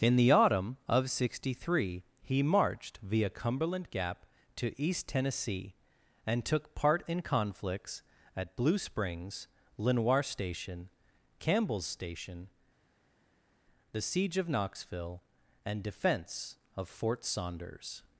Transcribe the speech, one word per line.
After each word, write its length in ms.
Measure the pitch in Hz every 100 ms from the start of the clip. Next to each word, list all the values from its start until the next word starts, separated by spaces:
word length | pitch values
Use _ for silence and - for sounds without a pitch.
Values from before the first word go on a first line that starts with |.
In 140 | 120
the 160 | 123 120
autumn 460 | 170 220 98 98 131 -
of 240 | 127 131
sixty 440 | - 123 - 139 123
three 440 | - 170 95 90 - _
he 180 | - 131
marched 560 | 143 196 107 101 - -
via 260 | 98 110 101
Cumberland 640 | - 120 135 165 185 175
Gap 340 | 95 90 - - _ _
to 260 | - 120 -
East 260 | 156 180 -
Tennessee 680 | 135 135 - - 95 98 _ _ _ _ _
and 180 | - 120
took 300 | - 156 -
part 300 | - 147 170 -
in 140 | 170
conflicts 800 | - 127 104 - 98 95 - - _ _ -
at 200 | - 92
Blue 240 | - 127 202
Springs, 680 | - - 95 85 92 - - _ _ -
Lenoir 460 | 110 123 113 135
Station, 680 | 139 - 92 85 - 87 90 _ _ _ _ _
Campbell's 460 | - 208 202 104
Station, 640 | - - 87 85 - 87 95 _ _ _ _ _ _ _ _ _ _ _ _ _ _
the 80 | 110
siege 380 | - 180 196 180
of 100 | 170
Knoxville, 720 | 120 98 - - 90 85 87 _ _ _ _ 101
and 160 | 107
defense 760 | 101 - 185 113 85 - - - _ -
of 100 | 90
Fort 380 | - 113 120 -
Saunders. 720 | - 90 85 87 - - - -